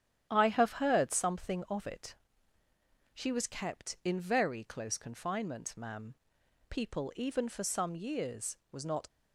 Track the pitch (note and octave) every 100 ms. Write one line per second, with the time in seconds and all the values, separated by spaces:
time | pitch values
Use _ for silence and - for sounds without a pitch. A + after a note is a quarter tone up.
0 | _ _ _ G#3+ A3 A3 A#3 - C#4+ A3+
1 | C3 - F3+ F3+ - F3+ - G3+ - -
2 | - - _ _ _ _ _ _ _ _
3 | _ - B3+ A#3+ - - F#3 - - -
4 | F3+ F3+ F3+ B3 F3+ A#2+ A2 - A2 -
5 | A#2 A#2 F3 G3+ G3+ A#2+ - - A2+ G#2+
6 | A2 - _ _ _ _ _ - A3+ D#3+
7 | C#3 - C4 C4 A#3+ - G3 - F3 E3+
8 | A3 D4 C#3 A2+ - - _ C#3 D3+ D3+
9 | - _ _